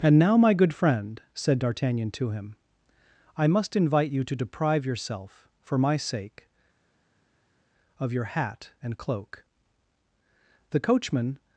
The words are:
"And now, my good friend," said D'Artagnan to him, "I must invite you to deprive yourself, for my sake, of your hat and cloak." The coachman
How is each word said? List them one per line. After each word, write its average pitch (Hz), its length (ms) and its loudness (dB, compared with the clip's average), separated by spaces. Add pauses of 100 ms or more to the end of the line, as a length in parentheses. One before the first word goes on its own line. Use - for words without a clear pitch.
"And 151 140 8
now, 185 180 6
my 233 200 6
good 175 180 4
friend," 110 500 -2 (120)
said - 240 0
D'Artagnan 120 540 -2
to 120 180 -4
him, 107 260 -8 (800)
"I 156 120 2
must 196 280 0
invite 151 360 2
you 135 140 -2
to 139 100 -4
deprive 151 500 -2
yourself, 107 640 -8 (140)
for 135 160 -2
my 143 180 2
sake, - 500 -8 (1500)
of 127 140 -4
your 123 120 -4
hat 110 460 -6 (120)
and 117 160 -8
cloak." - 460 -8 (1300)
The 147 80 0
coachman 139 580 -2 (180)